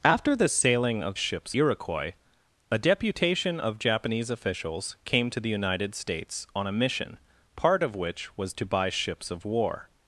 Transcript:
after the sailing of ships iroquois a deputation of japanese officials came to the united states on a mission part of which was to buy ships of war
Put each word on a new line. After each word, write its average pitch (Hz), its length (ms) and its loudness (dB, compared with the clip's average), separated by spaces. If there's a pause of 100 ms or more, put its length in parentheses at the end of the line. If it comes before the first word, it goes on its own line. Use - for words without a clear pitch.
after 247 320 4
the 220 140 4
sailing 120 540 2
of 95 100 -2
ships - 440 -6
iroquois 90 580 0 (580)
a 113 80 2
deputation 180 800 2
of 110 200 -2
japanese 113 520 0
officials 90 720 -4
came 120 240 2
to 120 120 -4
the 113 100 -2
united 101 440 -2
states - 520 -6 (100)
on 98 100 -2
a 98 60 -4
mission - 460 -2 (380)
part 180 260 4
of 123 120 -2
which 87 440 -6
was 95 160 -4
to - 100 -4
buy 95 240 2
ships - 420 -4
of 87 140 -8
war 107 460 -2 (180)